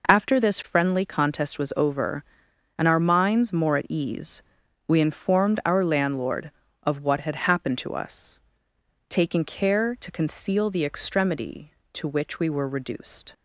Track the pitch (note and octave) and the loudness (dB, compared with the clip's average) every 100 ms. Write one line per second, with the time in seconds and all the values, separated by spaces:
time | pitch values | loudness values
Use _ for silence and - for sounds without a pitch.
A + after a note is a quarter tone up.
0 | - G3+ - C4 A3 G3 - F3 F3+ F#3 | 6 4 6 2 4 0 0 2 4 2
1 | F#3 - D3 D3 D3 - C#3+ - D3 C#3 | 0 0 0 0 -4 -4 -4 0 0 0
2 | G2+ - - _ _ _ _ - E3 E3 | -4 -4 -10 _ _ _ _ 0 2 4
3 | E3+ F3 F#3+ A3+ A#3+ E3+ D#3 C#3+ - D#3 | 4 4 4 2 0 0 0 0 -2 -4
4 | C3+ - - - _ _ _ _ - D#3+ | -4 -6 -10 -14 _ _ _ _ 0 2
5 | D#3 - - F#3 G3+ G#3+ - F#3+ F3+ D3 | 2 0 0 2 4 0 0 2 2 2
6 | C#3 C3+ B2+ - D3 _ _ _ - C#3+ | 0 -2 -2 -4 -8 _ _ _ -4 -2
7 | C#3+ C#3+ - C#3+ - F3 C#3 B2+ - - | 0 -2 -2 -4 0 0 0 -4 -4 -8
8 | - - - - _ _ _ _ _ _ | -8 -14 -20 -20 _ _ _ _ _ _
9 | _ - E3+ - D#3 - G3 G#3 A3+ B3 | _ 0 0 0 -4 -2 0 2 0 -4
10 | - - D#3 - - G3 G#3+ F#3 C#3+ - | -10 -4 -4 -4 -2 0 0 -2 -4 -4
11 | - G3+ F#3+ D#3 F2 - D3+ _ _ - | -2 0 0 -2 -6 -10 -18 _ _ -8
12 | D3+ C#3+ D3+ - E3 C#3+ C#3 C3+ B2+ - | -4 -2 -4 -2 -2 0 -2 -4 -6 -10
13 | - - - - | -10 -14 -14 -18